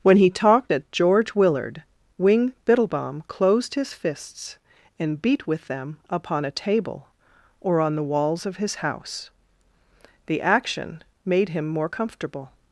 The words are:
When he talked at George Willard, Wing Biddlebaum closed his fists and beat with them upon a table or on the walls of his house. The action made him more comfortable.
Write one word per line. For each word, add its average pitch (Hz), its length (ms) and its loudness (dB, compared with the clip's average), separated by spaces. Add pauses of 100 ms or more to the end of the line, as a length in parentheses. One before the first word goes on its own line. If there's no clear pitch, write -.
When 190 140 8
he 190 120 6
talked 214 440 4
at 139 220 -2
George 196 420 2
Willard, 147 480 0 (340)
Wing 226 360 2 (120)
Biddlebaum 156 640 0
closed 202 480 0
his 277 180 -6
fists - 640 -10 (420)
and 156 220 -4
beat 269 260 0
with 156 200 -4
them 139 320 -8 (100)
upon 165 360 -4
a 139 60 -4
table 202 580 -4 (520)
or 170 200 2
on 156 140 0
the 151 80 -2
walls 147 440 -2
of 185 100 -8
his 202 180 -4
house. - 560 -8 (960)
The 156 140 -2
action 175 640 -2 (220)
made 185 240 2
him 156 180 -4
more 156 220 -4
comfortable. 151 640 -8 (200)